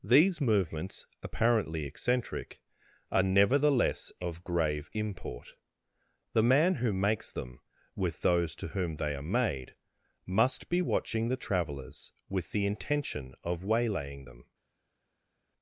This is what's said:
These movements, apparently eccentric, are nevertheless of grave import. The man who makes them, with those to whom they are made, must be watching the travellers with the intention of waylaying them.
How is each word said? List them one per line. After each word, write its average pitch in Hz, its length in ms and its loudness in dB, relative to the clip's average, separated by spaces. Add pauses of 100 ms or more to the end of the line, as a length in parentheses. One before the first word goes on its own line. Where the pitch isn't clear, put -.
These 151 380 4
movements, 95 640 0 (160)
apparently 95 640 0
eccentric, 76 800 -4 (480)
are 95 140 2
nevertheless 101 960 2
of 85 240 -4
grave 78 480 0
import. 98 640 -6 (800)
The 113 80 4
man 147 340 4
who 117 160 0
makes 101 400 0
them, 62 260 -8 (380)
with 92 260 -2
those 87 340 2
to 92 120 -6
whom 85 260 -2
they 73 220 -2
are 76 140 -6
made, 90 440 -2 (500)
must 107 440 0
be 180 120 2
watching 113 500 0
the 127 80 0
travellers 73 760 -4 (180)
with 95 220 -2
the 101 160 0
intention 101 680 -4 (100)
of 87 220 -2
waylaying 85 640 -2
them. 60 240 -16 (1120)